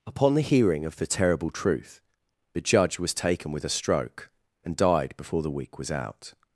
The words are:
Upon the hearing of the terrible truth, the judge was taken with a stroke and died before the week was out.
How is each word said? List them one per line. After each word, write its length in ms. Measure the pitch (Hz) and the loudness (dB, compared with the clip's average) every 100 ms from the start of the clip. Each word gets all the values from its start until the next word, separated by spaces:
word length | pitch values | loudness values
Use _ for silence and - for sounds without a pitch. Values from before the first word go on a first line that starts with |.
| - | -14
Upon 260 | - 139 | 2 4
the 80 | 147 | 4
hearing 420 | 139 139 107 76 | 4 4 4 2
of 120 | 80 | -4
the 100 | - | -6
terrible 460 | 82 - 90 85 82 | -4 2 2 2 -2
truth, 500 | - 101 67 - - _ _ _ _ _ | -2 0 0 -4 -20 _ _ _ _ _
the 60 | 85 | -6
judge 360 | - 107 87 - | 2 4 4 0
was 160 | 87 | -6
taken 380 | - 87 87 76 | -2 0 -2 -4
with 120 | 76 | -6
a 60 | 76 | -4
stroke 600 | - - 80 60 - - _ _ _ | -4 0 0 -2 -12 -20 _ _ _
and 120 | 87 | -10
died 380 | 80 95 82 67 | 0 2 2 0
before 280 | - - 85 | -10 -6 -4
the 80 | 78 | -4
week 260 | 69 65 - | -6 -10 -12
was 140 | 69 | -6
out. 420 | 76 57 - - _ _ | -6 -6 -12 -20 _ _